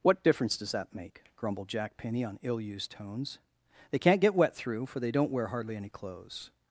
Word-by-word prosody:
"What 190 +1 +6
difference 135 -9 +4
does 105 -1 -4
that - - -4
make?" - - -13
grumbled 100 -3 -5
Jack 105 +1 -4
Penny 120 +1 -3
on 100 -4 -7
ill 120 -3 -2
used 100 -2 -6
tones. 105 +7 -8 0.5
"They - - 0
can't 185 +2 +7
get 205 0 +7
wet 170 -3 +6
through, 120 0 -4
for 135 - -7
they 120 -2 -1
don't 145 +2 +3
wear 120 -4 0
hardly 115 -2 -5
any 100 -1 -9
clothes. 95 -3 -11
115 Hz, 215 wpm, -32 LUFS, 105-135 Hz, 0.5 s, can't